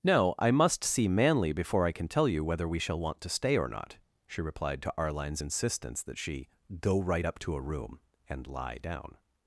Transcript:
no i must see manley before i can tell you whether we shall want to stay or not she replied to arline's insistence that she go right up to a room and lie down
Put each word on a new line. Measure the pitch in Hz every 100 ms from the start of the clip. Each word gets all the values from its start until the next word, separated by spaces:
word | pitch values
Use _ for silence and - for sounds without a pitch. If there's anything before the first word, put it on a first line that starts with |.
no | 185 165 92 -
i | 117
must | 135 175 -
see | - - 104
manley | 92 139 151 80
before | 76 85 101
i | 87
can | - 85
tell | 147 147
you | 78
whether | 78 82 82
we | 85
shall | - 82
want | 82 -
to | 87
stay | - 131 135
or | 65
not | 53 50 - _ _
she | _ -
replied | 80 - 73 69
to | - -
arline's | 80 73 73 73
insistence | 73 - 117 - 60 -
that | - -
she | - 69 65 _ _ 87
go | 104 95
right | 90 85 85
up | -
to | - 73
a |
room | 67 76 53 - _ _ _
and | 69 64
lie | 67 64 60
down | 85 78 - - _ _